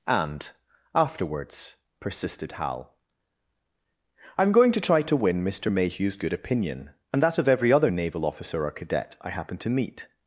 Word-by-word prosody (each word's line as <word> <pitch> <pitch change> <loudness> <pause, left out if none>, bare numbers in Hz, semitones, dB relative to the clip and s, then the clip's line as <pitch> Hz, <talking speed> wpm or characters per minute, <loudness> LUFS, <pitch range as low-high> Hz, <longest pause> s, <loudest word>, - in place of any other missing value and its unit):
"And, 75 -2 -1 0.4
afterwards?" 75 -2 0 0.2
persisted - - -2
Hal. 65 0 -7 1.4
"I'm 195 +1 +4
going 240 +3 +8
to 220 -2 0
try 165 -3 +4
to 155 0 +1
win 90 -10 +1
Mister 95 +3 0
Mayhew's 95 0 0
good - - -4
opinion, 70 +2 -3 0.2
and 135 +2 +1
that 165 0 +3
of - - +3
every 120 -2 +4
other 145 -3 +6
naval 85 -2 -3
officer 75 0 -3
or 75 - -2
cadet - - -5
I - - -7
happen - - -8
to 115 - -1
meet." 125 -2 -3
100 Hz, 160 wpm, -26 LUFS, -, 1.4 s, going